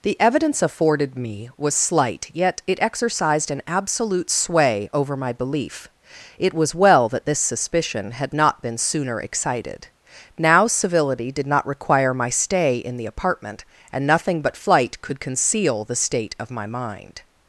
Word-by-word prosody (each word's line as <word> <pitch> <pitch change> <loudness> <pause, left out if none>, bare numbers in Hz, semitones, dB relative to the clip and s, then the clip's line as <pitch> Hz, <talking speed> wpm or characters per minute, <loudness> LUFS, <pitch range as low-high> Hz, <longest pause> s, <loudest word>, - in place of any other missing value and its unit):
The 205 - -2
evidence 290 - +3
afforded 150 -4 +1
me 115 -2 -10
was 145 0 -1
slight; 145 - +1
yet 180 +1 -1
it 185 -1 -2
exercised 160 -10 0
an 140 - -6
absolute 190 +1 -1
sway 145 - +2
over 140 -1 -1
my 130 -2 -5
belief. 125 +3 -6 0.5
It 185 -2 0
was 160 0 +1
well 180 - +7
that - - -6
this 150 -1 0
suspicion 120 - -1
had 135 +2 -6
not 150 +1 +2
been 115 -2 -7
sooner 125 -4 -1
excited. - - -5 0.5
Now 165 +6 +6
civility 145 - 0
did 140 0 -5
not 145 0 +1
require 135 -2 +1
my 120 -1 -2
stay 150 0 +2
in 125 +1 -9
the 115 -2 -8
apartment, 110 - -5 0.3
and 130 +2 -4
nothing 165 +2 +2
but - - -2
flight 120 - +2
could 140 -2 -8
conceal 130 - +1
the 120 +2 -7
state 110 -3 -1
of 115 - -9
my 110 -5 -8
mind. 115 -3 -10
145 Hz, 160 wpm, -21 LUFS, 125-170 Hz, 0.5 s, well